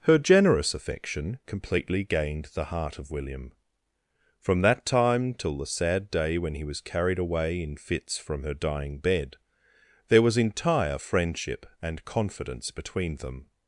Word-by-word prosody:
Her 160 0 +9
generous 185 +3 +7
affection 90 - -6
completely 95 -1 -2
gained 75 -4 -2
the - - -3
heart 80 -3 -5
of 70 - -13
William. 65 -3 -8 0.9
From 95 -2 +1
that 120 +6 +5
time 125 0 +3
till 75 - -4
the 70 +2 -7
sad 95 +4 0
day 80 0 0
when 80 -3 -4
he 75 - -8
was 75 -1 -6
carried 90 +2 -1
away 85 -1 -1
in 75 -3 -8
fits - - -4
from 75 -2 -7
her 75 -1 -5
dying 70 -1 -4
bed, 85 -4 0 0.7
there 115 0 +9
was 120 0 +4
entire 115 - +2
friendship 85 +3 -2 0.2
and 80 -1 -7
confidence 100 - -4
between 85 -5 -5
them. 65 0 -12
85 Hz, 155 wpm, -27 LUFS, 75-105 Hz, 0.9 s, Her